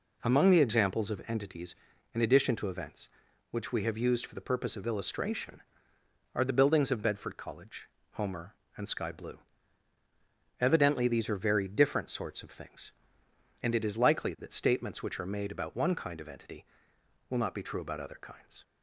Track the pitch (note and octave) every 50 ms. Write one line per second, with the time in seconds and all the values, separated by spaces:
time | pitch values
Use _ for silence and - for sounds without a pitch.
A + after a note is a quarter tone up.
0 | _ _ _ _ - A#2 B2+ C#3 E3+ G3 F#3 E3+ C#3+ A#2 G#2+ A2+ G2+ F#2+ - A2+
1 | G#2+ G2 G#2+ F2+ - - A#2 G#2+ G#2 F#2+ - E2+ F2 - - _ _ _ _ _
2 | _ _ _ A#2 A#2 A2+ B2+ C3+ - - A#2 - - G2 F2+ F2+ D#2+ D2 _ -
3 | - - _ _ _ _ _ _ _ _ - A#2 G#2+ - - A2 G2 A2+ G#2 A2
4 | A#2+ B2 B2 A#2 - - - - - - B2+ B2 - A2 - A2 F#2 A#2 A2+ G2+
5 | - - - - - G#3 A3+ - - - - - - _ _ _ _ _ _ _
6 | _ _ _ _ _ _ _ - C3 B2+ B2 B2+ C3+ D3 D#3 D3+ C#3 - C3+ A2
7 | G#2 A2 G2+ - - G#2 - - - F2 D2 D#2+ F2+ - - - - _ _ _
8 | _ _ _ - G#2 G2 F#2 E2+ E2+ G2+ _ _ _ _ _ - G2+ - - -
9 | F2 E2 E2 D#2+ F2+ E2 C2+ - _ _ _ _ _ _ _ _ _ _ _ _
10 | _ _ _ _ _ _ _ _ _ _ _ _ B2 C3+ D3+ C#3+ C#3 C#3+ D3 A#2+
11 | B2 A#2+ A#2 A#2 G#2+ - G#2+ F#2+ G2 G#2 G#2 G#2 G2 F#2+ G2+ A#2+ C#3+ - - A#2
12 | F#2 - - - F#2 D#2+ - - - D#2 - - D2 - _ - - - _ _
13 | _ _ _ _ _ _ _ _ _ _ _ _ - A#2+ A2+ A2+ G2+ G#2+ G2+ A2+
14 | A#2+ C3+ D#3 - - G#2 E2 _ - - - - - C3+ B2 - A#2 G#2+ F#2+ -
15 | - G2+ - - F2+ F#2 G2+ G#2 G2+ F#2 E2+ G2 E2 D#2+ - A2 C3+ F3+ F3 -
16 | - F2+ E2+ D#2+ D#2 D2+ C#2+ - - - D#2+ D2 - _ _ _ _ _ _ _
17 | _ _ _ _ _ _ C3 A#2+ A#2 F#2+ - G#2 F#2 - - F#2 D#2+ D2 D#2 D2
18 | C#2+ C#2+ D2 - - - - - - _ - - - _ _ _